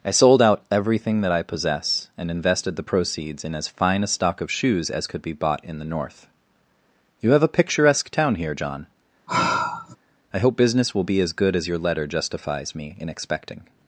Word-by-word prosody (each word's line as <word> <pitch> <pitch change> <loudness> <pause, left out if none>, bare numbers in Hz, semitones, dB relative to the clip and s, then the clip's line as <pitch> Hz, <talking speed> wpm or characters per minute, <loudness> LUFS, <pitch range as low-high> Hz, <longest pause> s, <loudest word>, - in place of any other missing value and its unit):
I - - -3
sold 130 +5 +8
out 110 -3 +5
everything 110 +1 +1
that 95 -3 0
I 85 -1 +1
possess, - - -2
and 85 -1 -6
invested 90 +2 0
the - - -9
proceeds 75 -4 -2
in 80 0 -7
as 75 - -4
fine 95 +2 +1
a 100 - -2
stock 90 -3 0
of - - -6
shoes - - 0
as - - -3
could - - -8
be 80 - -7
bought - - -2
in 80 -2 -11
the 75 - -10
North. 80 -4 -7 0.9
You 115 - +2
have 150 +2 +6
a 160 - +5
picturesque 150 -4 +3
town 155 -1 +1
here, 80 -3 -4
John. 70 0 -7 1.5
I - - -2
hope 125 -1 +3
business 125 0 +3
will 95 -3 0
be 95 +1 -1
as 90 -3 +1
good 95 +1 +1
as 85 -1 -2
your 85 -1 -2
letter 80 -3 -2
justifies 75 0 -5
me 75 0 -11
in 80 - -9
expecting." 75 - -8
90 Hz, 200 wpm, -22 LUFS, 80-110 Hz, 1.5 s, sold